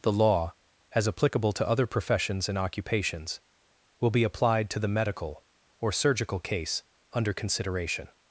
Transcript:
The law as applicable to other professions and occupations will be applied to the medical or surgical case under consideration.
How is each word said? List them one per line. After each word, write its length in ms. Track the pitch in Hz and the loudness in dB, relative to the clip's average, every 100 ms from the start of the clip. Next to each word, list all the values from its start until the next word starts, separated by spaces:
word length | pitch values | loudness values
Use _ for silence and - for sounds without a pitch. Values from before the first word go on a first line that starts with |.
The 80 | 113 | 2
law 440 | 101 110 92 82 - _ _ _ | 4 4 4 0 -8 _ _ _
as 140 | 117 107 | 0 0
applicable 460 | - 143 123 107 | 2 2 2 0
to 160 | - 90 | 0 0
other 160 | 117 | 2
professions 640 | 123 120 - 104 - 95 90 | 2 -2 0 0 0 -2 -2
and 80 | 98 | -2
occupations 840 | 92 - - 110 95 85 82 - _ _ _ _ _ _ | -2 -4 -2 -2 -2 -6 -10 -12 _ _ _ _ _ _
will 100 | 120 | 2
be 140 | 117 | 2
applied 460 | 110 - 120 113 107 | 2 2 2 2 0
to 80 | 110 | -2
the 80 | 104 | 0
medical 560 | 104 107 - 80 76 _ _ _ _ | 0 -2 -4 -8 -10 _ _ _ _
or 120 | 110 | -2
surgical 480 | - 147 120 113 92 | 2 2 2 -2 -4
case 420 | - 95 80 - _ _ _ | -4 -4 -4 -6 _ _ _
under 200 | 120 107 | -2 -2
consideration. 760 | - 104 - 98 92 85 - 85 _ _ | -2 -4 -4 -2 -2 -4 -6 -10 _ _